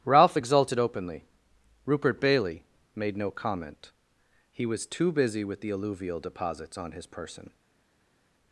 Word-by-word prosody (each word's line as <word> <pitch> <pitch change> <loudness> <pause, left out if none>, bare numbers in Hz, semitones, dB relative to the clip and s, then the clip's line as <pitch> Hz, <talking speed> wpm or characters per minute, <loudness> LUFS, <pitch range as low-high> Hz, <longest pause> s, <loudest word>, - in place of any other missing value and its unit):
Ralph 155 +5 +8
exulted 135 -2 +3
openly. 95 -9 -2 0.6
Rupert 145 0 +2
Bailey 135 -12 +3 0.3
made 105 -1 -4
no 100 -2 -3
comment. 85 -7 -7 0.6
He 125 - -6
was 110 -3 -2
too 175 +2 0
busy 120 -9 +1
with 100 +1 -8
the 110 - -5
alluvial 95 -4 -5
deposits - - -7
on - - -9
his - - -13
person. - - -13
110 Hz, 135 wpm, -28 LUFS, 95-140 Hz, 0.6 s, Ralph